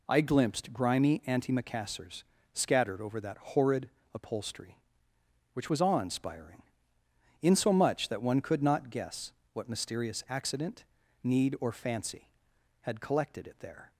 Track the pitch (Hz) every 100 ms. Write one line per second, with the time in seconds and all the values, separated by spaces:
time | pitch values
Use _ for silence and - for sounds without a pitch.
0 | - 135 151 143 117 - - 117 123 131
1 | 143 156 - 127 - 127 - 117 101 -
2 | 90 - _ _ _ - - 131 110 95
3 | 104 110 101 98 - 147 135 131 131 _
4 | _ 117 - 110 - - 92 - _ _
5 | _ _ _ _ _ - - 151 185 165
6 | 92 - 85 80 80 - _ _ _ _
7 | _ _ _ _ 160 190 214 190 160 95
8 | - 107 123 131 - 156 143 147 127 117
9 | 87 - - _ _ 113 113 110 - 113
10 | 117 104 - 131 - 135 165 - _ _
11 | _ _ 123 127 135 143 120 - 123 117
12 | - - _ _ _ _ _ _ - 110
13 | - 143 143 - 87 - 90 80 -